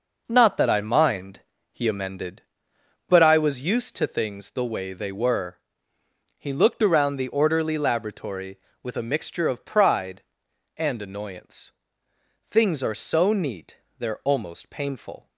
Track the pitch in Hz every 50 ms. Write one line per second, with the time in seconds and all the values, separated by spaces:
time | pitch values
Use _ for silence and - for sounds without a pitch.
0 | _ _ _ _ _ - 226 247 240 196 - - 139 117 107 104 104 107 117 139
1 | 160 135 107 95 92 98 98 - _ _ _ _ _ _ _ - 120 110 101 98
2 | 98 95 95 87 92 90 92 - _ _ _ _ _ _ _ _ _ _ _ _
3 | _ _ 180 170 165 156 160 160 156 151 139 123 131 165 214 247 240 - _ -
4 | 151 - - 117 110 107 101 98 101 - _ 123 127 120 113 98 95 95 95 92
5 | 107 98 98 98 117 127 120 104 92 87 87 _ _ _ _ _ _ _ _ _
6 | _ _ _ _ _ _ _ _ _ 147 135 139 185 233 - _ 226 185 170 151
7 | 143 143 143 135 131 127 - 143 151 156 160 160 160 156 156 151 147 131 120 117
8 | 107 107 - - - 107 98 95 95 95 95 _ _ _ _ _ _ 123 - 127
9 | 113 117 135 156 - - - - 170 143 127 - _ - - 214 202 170 123 104
10 | 92 95 92 - _ _ _ _ _ _ _ _ _ _ _ - 165 147 127 110
11 | 104 95 98 101 104 101 92 90 - _ - - - - _ _ _ _ _ _
12 | _ _ _ _ _ _ _ _ _ _ - 220 226 202 165 127 135 113 107 -
13 | - - - 160 180 202 220 202 175 139 104 87 - - - _ _ _ _ _
14 | 120 113 110 - _ 143 143 127 104 85 85 - - _ - - 143 143 139 -
15 | - - 78 - _ _ _